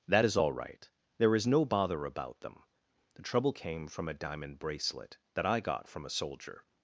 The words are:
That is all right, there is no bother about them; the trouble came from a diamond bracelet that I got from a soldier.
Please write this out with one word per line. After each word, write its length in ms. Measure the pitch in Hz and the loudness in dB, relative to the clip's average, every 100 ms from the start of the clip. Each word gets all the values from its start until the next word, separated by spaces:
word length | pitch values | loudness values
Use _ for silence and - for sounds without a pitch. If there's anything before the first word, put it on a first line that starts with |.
| - | 6
That 180 | 101 | 6
is 140 | 117 95 | 6 4
all 160 | 78 | 2
right, 360 | 64 62 62 - _ _ - | 0 -8 -14 -20 _ _ 4
there 180 | 113 110 | 4 6
is 100 | 113 | 4
no 200 | 143 147 | 4 4
bother 400 | 101 95 82 71 | 2 2 0 -4
about 340 | 67 64 - | -6 -8 -10
them; 240 | 55 52 _ _ _ _ _ - | -14 -14 _ _ _ _ _ -14
the 60 | |
trouble 300 | - 123 139 | -2 0 0
came 360 | - 87 80 78 | -2 -6 -6 -8
from 200 | - 82 | -6 -6
a 60 | |
diamond 440 | 73 76 76 71 71 | -6 -8 -6 -8 -8
bracelet 600 | 78 76 - 65 50 - _ | -8 -4 -6 -6 -16 -20 _
that 120 | - 90 | -2 0
I 140 | 113 | 0
got 300 | 98 67 - | -2 -4 -6
from 160 | - 69 | -12 -8
a 100 | - | -6
soldier. 480 | 78 67 - 50 _ _ | -6 -8 -14 -16 _ _